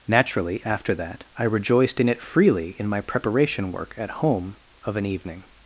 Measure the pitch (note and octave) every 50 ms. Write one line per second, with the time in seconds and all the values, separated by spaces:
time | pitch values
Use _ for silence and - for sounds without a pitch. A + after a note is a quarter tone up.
0 | _ - - - C3+ - - G#2+ F2 E2+ F#2 - - A2 G#2+ G2+ - - G2 E2+
1 | E2+ E2 G#2+ - - _ _ - A#2 A2+ A2 G#2+ G2+ - A#2+ B2 C3 B2+ - -
2 | B2 A#2+ A#2+ - - - - D#3+ G3+ G3 A2+ F2 E2 F2 G2 - G#2 G#2 G#2 G2+
3 | G2+ - - - - A2 G#2+ C3 D3 D3 - - G2 F#2 F2+ F2+ F2 - - A#2
4 | A2 G2 - - - D#3 B2 F#2+ F2+ F#2+ G2+ - _ _ _ _ - A#2 G#2 G#2
5 | G2+ G2+ G2 F2+ - F2+ D#2+ F2+ F#2+ - - _ _